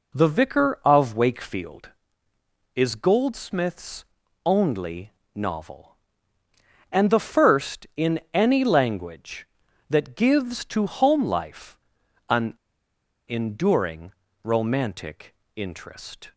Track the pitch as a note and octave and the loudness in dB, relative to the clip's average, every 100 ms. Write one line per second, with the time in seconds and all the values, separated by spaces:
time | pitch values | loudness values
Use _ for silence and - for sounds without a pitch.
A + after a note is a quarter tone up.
0 | _ C3 D#3+ D#3+ C4 D4 C#4 - - D3 | _ 2 2 4 0 2 0 0 4 6
1 | C3 G#2+ B2 A#2+ - G2 E2 D2+ - _ | 4 0 0 0 -10 -8 -8 -14 -20 _
2 | _ _ _ _ _ _ _ - B2+ A2+ | _ _ _ _ _ _ _ -2 -2 0
3 | F#3 A3 C4+ - - F#3 F3 - - - | 2 2 0 -6 -8 -4 -4 -6 -18 -18
4 | _ _ _ _ E3+ G3 F#3 G2 F2 E2+ | _ _ _ _ 0 2 2 -2 -6 -10
5 | G2+ _ _ G#2 G#2 D#2+ D#2+ C#2+ - _ | -14 _ _ -6 -4 -6 -12 -20 -20 _
6 | _ _ _ _ _ _ _ _ _ F#3 | _ _ _ _ _ _ _ _ _ 0
7 | G3+ A3 - D#4+ C#4+ C#3 - - - - | 4 2 2 4 6 4 0 -14 -14 -2
8 | E3 E3 _ F3 A3+ C4+ B3+ D#3 B2 G2+ | -2 -2 _ 0 2 2 4 4 2 -2
9 | E2+ E2 - - - _ _ _ _ D3+ | -8 -14 -18 -20 -20 _ _ _ _ -2
10 | C#3+ B2+ A#3+ D4 B3 A#3+ - A3 G3+ - | -2 -2 2 2 -2 -12 -6 -4 -4 0
11 | C4+ D4+ E3+ F2 D#2+ - - _ _ _ | 2 2 0 -4 -6 -18 -20 _ _ _
12 | _ _ - A#2+ A2+ - _ _ _ _ | _ _ -2 0 0 -8 _ _ _ _
13 | _ _ _ A#2 A2+ G#2 E3+ D#3 F2+ D#2+ | _ _ _ -6 -6 -2 2 2 0 -8
14 | F2 _ _ _ A2 A2+ A2 C3+ A#2+ F#2 | -16 _ _ _ -2 -2 0 -2 -4 -8
15 | D#2 - - _ _ - F#2+ E2 - - | -14 -14 -20 _ _ -10 -10 -10 -16 -18
16 | - - - | -20 -20 -20